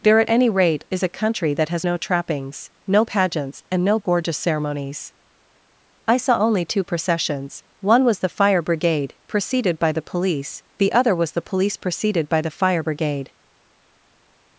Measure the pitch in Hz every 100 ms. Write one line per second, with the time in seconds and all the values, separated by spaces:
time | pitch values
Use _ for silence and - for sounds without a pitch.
0 | 214 220 220 233 247 190 180 151 - 185
1 | 180 - 220 233 160 147 156 170 175 175
2 | - 180 - 147 135 - - _ - 196
3 | 226 208 185 160 135 - _ 180 185 220
4 | 185 175 170 156 175 156 151 143 139 147
5 | - _ _ _ _ _ _ _ _ _
6 | - 247 - 233 226 208 170 202 180 165
7 | - 165 - 139 139 - _ _ 190 240
8 | 254 208 185 - 202 185 165 165 170 156
9 | 139 - - 208 - 254 214 160 160 151
10 | - 175 185 147 139 - _ - 196 226
11 | 254 170 165 - - 185 202 - 185 -
12 | 214 185 151 160 156 - 185 175 156 147
13 | 151 143 135 _ _ _ _ _ _ _
14 | _ _ _ _ _